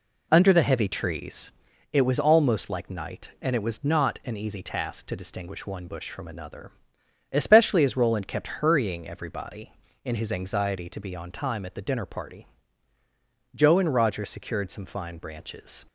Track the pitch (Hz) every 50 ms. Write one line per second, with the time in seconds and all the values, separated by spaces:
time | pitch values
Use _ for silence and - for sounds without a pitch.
0 | _ _ _ _ _ _ 156 170 180 196 180 170 127 139 135 117 110 92 - -
1 | - 90 80 71 73 - - - - - _ _ _ _ _ _ _ _ - 143
2 | 127 131 123 120 - 151 160 165 151 131 113 98 - - 98 87 - - 92 87
3 | 78 85 92 - - - - _ - 135 123 117 101 113 110 - - 143 160 156
4 | 139 120 - - - 131 113 101 107 107 104 95 - - - 90 82 80 - -
5 | - - 107 95 92 - - - 87 87 87 - - 104 95 90 90 87 - 80
6 | - - - - 92 82 82 85 78 78 - - - - _ _ _ _ _ _
7 | _ _ _ _ _ _ - 147 - - 214 226 226 - - 180 143 127 - 131
8 | 120 117 113 107 98 - - 110 - - - - - 156 170 147 117 98 87 85
9 | 82 82 85 - 90 82 - 78 - - - 104 110 - _ _ _ _ _ _
10 | _ 127 120 104 113 104 107 90 95 98 - 104 101 101 98 87 87 85 - 107
11 | 101 95 90 87 85 87 - - 147 131 117 107 95 90 _ - 98 - 131 120
12 | 98 - - - 78 - - 98 - _ _ _ _ _ _ _ _ _ _ _
13 | _ _ _ _ _ _ _ _ _ _ - 107 147 147 165 190 185 160 131 123
14 | 113 110 - - 104 - - - - - 120 104 98 92 - - 92 - - 98
15 | 87 85 85 82 - 80 78 78 - - - - - - - - - -